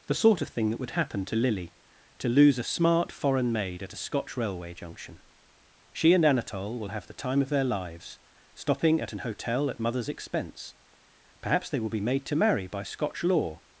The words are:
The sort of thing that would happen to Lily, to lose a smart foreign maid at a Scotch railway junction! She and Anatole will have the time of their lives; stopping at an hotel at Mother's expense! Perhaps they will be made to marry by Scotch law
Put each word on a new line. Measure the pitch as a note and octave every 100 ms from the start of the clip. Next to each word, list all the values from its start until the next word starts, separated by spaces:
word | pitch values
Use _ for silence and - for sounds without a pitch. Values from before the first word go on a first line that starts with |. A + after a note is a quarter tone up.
| -
The |
sort | C#3+ A3+ F#3+
of | -
thing | - A2
that | A#2
would | B2+
happen | F3 D3 D#3
to | -
Lily, | A2+ B2+ G2+ E2+ _ _ - _ _
to | A#2+
lose | B2+ D3 B2+
a |
smart | A2+ - E3+ E3+ F3
foreign | - C#3 C3+ B2
maid | A2+ F#2+ F2+
at | F#2+
a | -
Scotch | - C#3+ -
railway | - A2 F2+ E2+
junction! | F2 E2+ E2 - D#2+ - _ _ _ _ _ _
She | - D#3+
and | F3+
Anatole | D#3 C3 - F#2+ G2+ A#2
will | G#2
have | G#2+
the | -
time | - - C#3
of | C3+
their | C#3+
lives; | C3 G2+ F2+ E2+ - - _ _ _
stopping | - - C3+ D#3+ D#3+
at | A2+
an | G2+
hotel | B2 G#2 - B2 C#3+
at | -
Mother's | A2+ B2 A#2
expense! | - - E3 F2 - - - _ _ _ _ _ _
Perhaps | G#2 D#3+ -
they | C3
will | A2
be | G#2+
made | G#2+ C#3
to | C3+
marry | D3+ G#3+ B2+
by | F#2 G2+
Scotch | G2 - D3 -
law | F3 F3+ F2 E2 _ _